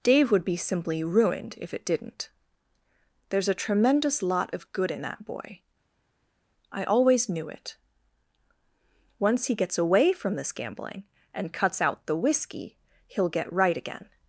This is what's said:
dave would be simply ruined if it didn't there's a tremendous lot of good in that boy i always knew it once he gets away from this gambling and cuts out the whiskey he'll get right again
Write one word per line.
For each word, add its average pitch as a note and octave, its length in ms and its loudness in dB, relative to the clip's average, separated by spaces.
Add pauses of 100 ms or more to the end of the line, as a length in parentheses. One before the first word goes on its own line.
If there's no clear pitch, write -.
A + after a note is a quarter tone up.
dave C4+ 280 6
would F#3+ 140 4
be F3 100 0
simply E3 480 -4
ruined F3 560 0
if - 140 -10
it - 120 -10
didn't - 440 -4 (1000)
there's G3 200 0
a G3 40 2
tremendous C4 680 2
lot F#3 320 -2
of - 200 -12
good F#3 180 -2
in C#3+ 100 -8
that C#3+ 240 -10
boy - 360 -12 (1120)
i - 120 -6
always B3+ 460 4
knew D#3+ 200 -6
it - 260 -16 (1400)
once A3 280 2
he A#3 100 0
gets F#3 220 -2
away G3 360 4
from F3+ 220 -4
this C#3 160 -6
gambling - 520 -10 (300)
and F3+ 200 -6
cuts - 260 0
out D3+ 260 -2
the D#3 100 0
whiskey F#3 600 -2 (320)
he'll F3+ 220 0
get - 220 -4
right F3 260 2
again - 320 -10 (180)